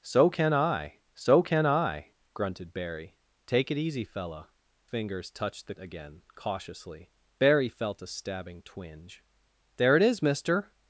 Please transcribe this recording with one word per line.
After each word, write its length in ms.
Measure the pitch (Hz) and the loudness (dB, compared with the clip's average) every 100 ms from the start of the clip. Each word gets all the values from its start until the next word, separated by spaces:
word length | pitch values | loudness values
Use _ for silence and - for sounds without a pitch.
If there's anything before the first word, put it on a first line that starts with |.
"So 280 | - 123 165 | 2 6 6
can 240 | - 156 | 4 2
I 460 | 143 160 104 73 _ _ | 4 2 0 -6 _ _
so 280 | - - 143 | -6 4 4
can 240 | - 160 151 | 6 2 2
I!" 460 | 147 147 76 - _ _ | 2 0 -6 -12 _ _
grunted 380 | - 98 92 85 | -6 -6 -6 -10
Barry. 440 | 92 87 80 80 _ _ _ - | -8 -8 -8 -12 _ _ _ -2
"Take 240 | 123 135 | -2 0
it 60 | 147 | -4
easy, 280 | 160 135 | -4 -6
fella!" 440 | 107 101 87 78 82 _ _ _ _ | -8 -8 -8 -10 -16 _ _ _ _
Fingers 440 | 117 107 92 - | -6 -6 -8 -10
touched 360 | - 104 - - | -6 -6 -6 -14
the 80 | 98 | -14
again, 440 | 92 82 73 76 _ | -12 -14 -14 -20 _
cautiously. 760 | - 110 95 - 90 92 80 - _ _ _ | -10 -6 -6 -8 -16 -14 -16 -18 _ _ _
Barry 300 | 135 147 123 | 4 4 0
felt 340 | _ 110 101 | _ -6 -6
a 40 | 92 | -12
stabbing 560 | - - 92 90 87 | -12 -10 -10 -10 -16
twinge. 600 | - - 85 78 87 - _ _ _ _ _ - | -16 -14 -14 -16 -20 -20 _ _ _ _ _ 0
"There 200 | 123 151 | 4 6
it 60 | |
is, 200 | 214 - | 4 4
Mister!" 500 | 151 143 - 175 - _ | 0 0 0 -2 -2 _